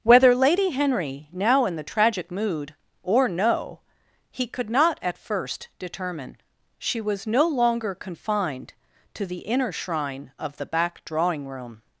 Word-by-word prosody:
Whether 245 +2 +10
Lady 330 +10 +4
Henry 180 - -1
now 235 +9 +4
in 180 - -2
the 155 - -6
tragic 205 0 +1
mood 175 -7 -3 0.3
or 240 +8 +4
no, 200 +6 0 0.5
he 250 -1 -3
could 245 -1 -5
not 300 +7 +4
at 180 -1 -3
first 210 -4 -5
determine. 180 -6 -7 0.4
She 235 - -1
was 210 -1 -3
no 255 +9 +4
longer 235 - +1
confined 180 -6 -4 0.4
to 200 - -4
the 180 0 -6
inner 245 +2 0
shrine 145 -7 -4
of 145 -2 -6
the - - -5
back 170 +1 -2
drawing 160 -2 -1
room. 125 -5 -11
195 Hz, 150 wpm, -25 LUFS, 165-240 Hz, 0.5 s, Whether